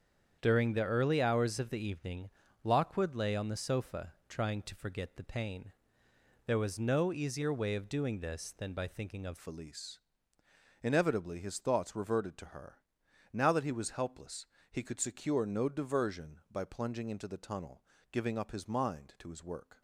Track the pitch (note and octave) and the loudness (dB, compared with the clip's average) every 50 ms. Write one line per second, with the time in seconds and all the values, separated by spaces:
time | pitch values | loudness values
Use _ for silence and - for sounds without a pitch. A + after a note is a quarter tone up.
0 | _ _ _ _ _ _ _ _ - A#2 A2+ A#2 A#2 A#2 G#2+ A2 G#2+ F#2 A2+ A#2+ | _ _ _ _ _ _ _ _ 6 6 8 8 6 4 2 2 2 4 4 4
1 | C3 C#3+ D#3 D3+ B2+ A#2 A#2 A#2 A#2+ A#2 G#2+ B2+ B2 A#2 B2+ A2 G#2+ G#2 F#2+ F2 | 4 4 4 4 4 4 6 4 4 2 0 -2 -4 -4 -4 -2 -2 -2 -4 -4
2 | - F#2 F2+ F2+ F#2 G2+ _ _ _ _ _ _ - A2 A#2 C3 E3 - - G3 | -6 -6 -6 -6 -8 -12 _ _ _ _ _ _ 2 4 4 4 4 2 0 0
3 | F#3+ F3 C3+ A#2 G#2+ G#2 G#2 G#2 G#2 G#2+ G#2+ - - - C3+ B2+ B2 - - E2+ | 0 0 0 0 0 2 2 0 0 -2 -2 -4 0 0 0 0 0 -2 -8 -8
4 | E2 E2 - _ _ _ - - A2+ G#2+ G#2+ G#2 - - - - - G#2 F#2 G2 | -8 -8 -16 _ _ _ -4 -2 0 0 0 -2 -6 -8 -12 -8 -8 -6 -6 -6
5 | F2+ - _ - F#2+ - - A#2+ A2 G#2 F#2 F#2 G2 G2+ - _ _ _ _ _ | -6 -6 _ -14 -12 -6 -4 -4 -4 -4 -6 -8 -12 -14 -18 _ _ _ _ _
6 | _ _ _ _ _ _ _ _ _ - A#2 A2 G#2+ G2+ F2+ G#2+ A2+ A#2 C3 D3 | _ _ _ _ _ _ _ _ _ 2 2 2 2 0 0 0 2 4 4 4
7 | E3+ F#3 F3 D3+ D3 C#3+ B2 C#3+ D3 D3+ D3 A#2+ A2 G#2 G#2 G#2 G2 G2+ C#3+ C#3+ | 4 2 0 -2 -4 -4 -2 0 0 0 2 2 2 2 2 0 -2 -2 -2 0
8 | C#3+ B2+ A2 F#2+ E2+ E2 D#2+ D#2+ - - - - G2+ F#2+ F2+ F#2+ F#2 F2+ - - | 0 0 -2 -2 -2 -4 -4 -6 -8 -12 -10 -8 -8 -6 -4 -4 -4 -4 -4 -8
9 | G#2+ F#2+ - G2 F#2+ F2+ E2+ - - F#2+ E2 D#2+ E2 D2+ D2 - - - - - | -8 -6 -6 -6 -6 -6 -8 -8 -10 -10 -10 -10 -12 -12 -12 -12 -14 -14 -16 -18
10 | _ _ _ _ _ _ _ _ _ _ _ _ _ _ _ _ - A#2 C3+ D#3+ | _ _ _ _ _ _ _ _ _ _ _ _ _ _ _ _ -2 2 4 4
11 | F3 E3+ B2 G2+ E2+ F2 E2+ F2 F#2 G2+ - - _ C3 B2+ A2 G#2 - - A2 | 4 4 2 2 -2 -4 -8 -6 -6 -8 -8 -4 _ 2 2 2 2 0 -4 -6
12 | G2+ G2+ A2+ A2+ G#2 F#2 D#2+ - - D#2+ - D2 - - - _ _ _ _ _ | 0 2 2 2 2 0 -8 -10 -16 -14 -14 -14 -14 -14 -18 _ _ _ _ _
13 | _ _ _ _ _ _ - A2 C3+ D#3 E3 D#3 C#3 D3 B2+ A#2 G#2+ - - - | _ _ _ _ _ _ -2 4 4 6 6 4 2 0 -2 -2 -2 -4 -2 -2
14 | B2+ B2 - - C#2 - - - - _ _ _ _ _ - B2+ A#2+ - A#2+ - | -2 -2 -2 -10 -16 -12 -12 -14 -14 _ _ _ _ _ -6 -6 -4 -4 -4 -2
15 | - B2 - - - D3+ D3 C3+ A2+ G#2 G2+ G#2+ B2 C#3+ C#3 D3+ C#3+ B2+ C#3+ C#3 | -2 -4 -4 -4 0 2 2 2 2 2 2 2 2 2 0 -2 -2 2 2 4
16 | B2 G#2+ F2+ F2 D#2+ D#2 D2+ - _ _ - F#2+ F#2+ - - - A#2 A#2+ A#2 A#2 | 4 2 0 -4 -10 -12 -14 -18 _ _ -4 -4 -4 -4 -4 -2 -2 -2 -2 -2
17 | A2+ A2+ G#2+ G2 - G2 F#2+ F#2 - - A2 G2 F#2+ F2 B1+ - _ _ _ _ | -2 -4 -4 -4 -4 -6 -8 -8 -6 -4 -4 -4 -4 -8 -12 -18 _ _ _ _
18 | _ _ - A#2+ A2+ A#2 A2 A2+ G#2 - - G2+ E2 F#2+ A2 B2+ C3 A#2 F2 D2 | _ _ -2 0 0 0 0 -2 -4 -4 -6 -8 -4 -2 0 0 2 0 -2 -6
19 | C#2 C2 - _ - E2+ E2 D#2+ E2 F2 E2+ C#2 - _ - _ | -12 -20 -20 _ -12 -12 -12 -10 -8 -8 -8 -8 -8 _ -20 _